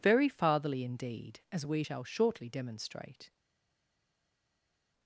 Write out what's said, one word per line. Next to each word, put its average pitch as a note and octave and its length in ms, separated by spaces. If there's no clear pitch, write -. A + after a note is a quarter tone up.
Very B3 280
fatherly D3+ 540
indeed, A#2+ 580
as D#3 140
we D3+ 180
shall C#3+ 240
shortly B2 460
demonstrate! - 800